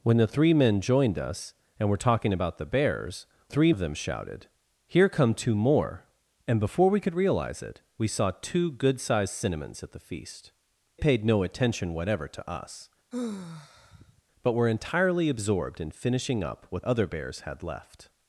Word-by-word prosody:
When 115 0 +5
the 115 -1 +5
three 155 +8 +4
men 115 -9 +5
joined 125 - +3
us 65 - -7 0.3
and 105 - +1
were 100 0 +1
talking 115 -2 +2
about 90 -2 -3
the 75 - -8
bears, 75 - -1 0.2
three 160 +3 +4
of 165 - +3
them 85 -5 -3
shouted, - - -7 0.4
"Here 185 +3 +6
come 120 -11 +3
two 115 0 -1
more," 130 +9 +1 0.4
and 115 -2 +2
before 175 - +4
we 210 +2 +3
could 195 -2 -3
realize 185 -2 0
it - - -14 0.2
we 110 -1 -1
saw 100 -1 0
two 175 -2 -1
good 135 +1 +1
sized 105 -6 0
cinnamons 75 -7 -5
at - - -14
the - - -14
feast. - - -13 0.5
Paid 130 -8 +2
no 110 -2 +3
attention 95 -1 -2
whatever 85 +1 -3
to - - -14
us, - - -11 1.5
but 125 -2 +2
were 120 0 +3
entirely 170 - +1
absorbed 105 -8 -2
in 80 -2 -7
finishing 125 -2 -2
up - - -8
what - - -7
other - - +1
bears - - -8
had - - -11
left. - - -12
115 Hz, 175 wpm, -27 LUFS, 100-145 Hz, 1.5 s, Here